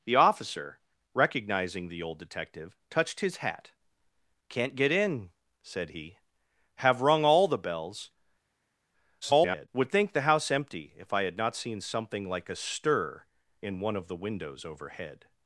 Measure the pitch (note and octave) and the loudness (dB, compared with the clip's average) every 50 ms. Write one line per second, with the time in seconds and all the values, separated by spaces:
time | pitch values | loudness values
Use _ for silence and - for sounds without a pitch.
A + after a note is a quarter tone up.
0 | _ A#2 A#2+ B2+ D#3+ G3 G#3+ - - - - E2 D2 C#2+ - _ _ _ _ _ | _ 4 6 8 8 8 6 2 -6 -8 -8 -8 -8 -10 -14 _ _ _ _ _
1 | _ _ _ C3 C#3 - - B2+ G#2 G2+ G2+ F#2+ F#2 F2 F2+ F#2+ F2 E2+ E2+ E2+ | _ _ _ 4 4 4 4 -4 -2 0 0 0 0 0 -4 -6 -8 -6 -6 -6
2 | E2 E2 D#2+ D#2 E2+ - - F2+ D#2+ - - D#2+ D#2 F2+ _ _ _ _ - D#3+ | -6 -6 -6 -8 -12 -10 -8 -8 -8 -8 -10 -12 -12 -12 _ _ _ _ 0 0
3 | E3 - - - G#3 F#3 - - - G2+ D#2+ - - - _ _ _ _ _ _ | 0 0 -2 -4 -4 -4 -4 -2 -4 -4 -4 -6 -16 -20 _ _ _ _ _ _
4 | _ _ _ _ _ _ _ _ _ _ - B2 A#2+ C#3 C#3 C3 C#3 C#3 D#3+ G3 | _ _ _ _ _ _ _ _ _ _ -2 -2 -2 -2 0 0 2 2 4 2
5 | G#3 G3+ D#3 A#2 G2 F2 _ _ _ _ _ _ _ - - F#2 F2 D2+ D#2+ E2+ | 2 2 0 -4 -6 -10 _ _ _ _ _ _ _ -8 -6 -6 -6 -6 -8 -12
6 | D2+ D#2+ - _ _ _ _ _ _ _ _ _ _ _ _ - - C3 B2 A#2+ | -14 -14 -18 _ _ _ _ _ _ _ _ _ _ _ _ 2 4 4 4 6
7 | C3 C#3+ D#3 D#3 D3+ D3+ D3+ F3 G3 F3 C#3 G#2+ F2+ F2+ E2+ E2 D#2+ F2 G2+ - | 6 4 6 6 6 6 6 6 6 4 2 -2 -2 -6 -6 -6 -6 -8 -10 -14
8 | - - _ _ _ _ _ _ _ _ _ _ _ _ _ _ _ _ _ _ | -16 -16 _ _ _ _ _ _ _ _ _ _ _ _ _ _ _ _ _ _
9 | _ _ _ _ - - C#3+ D3+ F3 F3+ F#2 D2 C#2 _ - B2 C3 B2+ - G3+ | _ _ _ _ -2 4 4 4 4 4 0 -6 -10 _ -2 -2 -2 2 2 2
10 | G#3 G3 - D3 C3+ D#3 D#3 D#3 - - C#3 C#3 D3 - - E2+ D2+ - _ - | 2 2 0 0 2 4 2 2 2 0 -2 -2 -2 -4 -10 -12 -12 -12 _ -20
11 | - - G2+ G2+ G2 F#2 E2+ G2 A2 A#2 - - - B2 A2+ G2+ - - - A2+ | -8 -2 0 0 0 0 -2 -2 -2 -2 -2 -4 -8 -8 -8 -8 -8 -4 -4 -6
12 | A2 - - G#2 G2+ F#2 F#2 F2+ - - F2+ - - - - - - D3+ D3 A2+ | -4 -4 -6 -6 -4 -4 -4 -6 -4 -6 -10 -8 -8 -8 -8 -2 0 2 2 2
13 | F2 D2 C2+ - - _ _ _ _ _ _ _ - G2+ F#2+ F#2 G2 A2 G#2+ G2 | 0 -4 -8 -14 -20 _ _ _ _ _ _ _ -8 -6 -6 -2 -2 -2 -2 -4
14 | E2+ E2+ F#2 E2+ F#2+ G#2+ A2 F#2 E2 D2 C#2 C2 - E2 D#2 C#2+ D2 C#2+ - - | -4 -6 -8 -6 -6 -6 -6 -6 -8 -10 -10 -12 -12 -14 -12 -12 -14 -14 -10 -10
15 | F2+ D2+ C2+ - - _ _ _ _ | -12 -12 -12 -16 -20 _ _ _ _